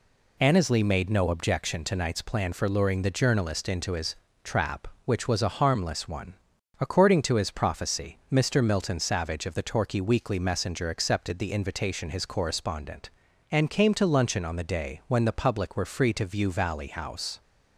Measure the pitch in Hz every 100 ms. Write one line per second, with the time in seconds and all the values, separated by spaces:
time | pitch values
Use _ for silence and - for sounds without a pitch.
0 | _ _ _ _ 135 180 151 117 104 95
1 | 92 104 87 85 - 85 - 85 78 92
2 | 82 - - 110 92 - 104 101 98 95
3 | 95 - 131 110 82 78 - 90 - 85
4 | 80 - _ _ - - 76 - - -
5 | - 117 - 110 104 - 139 120 85 78
6 | - 80 - - _ _ _ _ 135 -
7 | 196 180 - 117 98 - 101 82 85 -
8 | 80 - _ 131 127 147 113 101 - 87
9 | - 95 80 78 95 101 - 117 101 104
10 | 95 120 - 98 92 87 98 82 82 82
11 | - 113 - 90 101 104 95 - 101 -
12 | 82 90 - - 82 - - 76 71 78
13 | - _ _ _ _ 151 156 - 214 208
14 | 190 143 120 101 82 85 82 85 69 -
15 | _ 123 113 - 135 107 92 - 90 -
16 | 127 104 98 101 101 87 87 76 69 -
17 | 71 - - - _ _ _